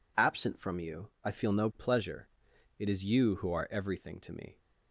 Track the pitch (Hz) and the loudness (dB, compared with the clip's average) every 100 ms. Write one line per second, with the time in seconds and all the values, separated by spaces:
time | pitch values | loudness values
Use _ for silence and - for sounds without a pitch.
0 | _ - 131 - 104 - - 90 82 80 | _ 2 2 2 -4 -2 -4 -4 -6 -8
1 | 104 _ 104 - 110 101 110 - - 123 | -12 _ -6 -2 2 2 2 0 2 2
2 | 87 69 - _ _ _ _ _ 101 98 | 0 -8 -12 _ _ _ _ _ 0 0
3 | 98 123 117 98 92 85 - 107 95 87 | 4 4 4 2 0 -2 -2 -4 -2 -4
4 | - 82 - 82 - - _ _ _ | -6 -12 -10 -12 -12 -18 _ _ _